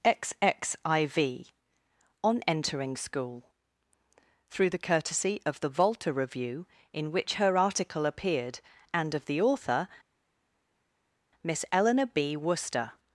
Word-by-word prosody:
XXIV 155 -4 +1 0.7
ON 225 +3 +3
ENTERING 145 -5 0
SCHOOL 125 -2 -6 1.0
Through 190 -2 +2
the 180 - -3
courtesy 165 +4 +1
of 150 -1 -3
the 150 - -1
Volta 175 +2 +2
Review, 130 +3 -4 0.3
in 155 0 -4
which 185 - 0
her 195 -2 +3
article 185 -5 +1
appeared, 150 -6 -2 0.3
and 160 -2 0
of 145 -3 -3
the 145 +4 0
author, 275 +1 +2 1.6
Miss 165 -2 -1
Eleanor 235 +8 +4
B. 150 -9 -1
Worcester 165 +2 -1
155 Hz, 110 wpm, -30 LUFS, 145-185 Hz, 1.6 s, Eleanor